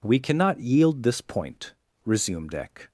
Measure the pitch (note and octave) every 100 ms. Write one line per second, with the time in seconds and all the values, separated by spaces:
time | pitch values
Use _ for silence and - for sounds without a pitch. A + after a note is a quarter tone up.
0 | G#2 C3 C3 D3+ F#3+ - A#2+ C#3 D#3+ C#3+
1 | A#2+ A#2+ - - C#2+ - - _ _ _
2 | - A2 - E2+ D#2+ D2+ - - -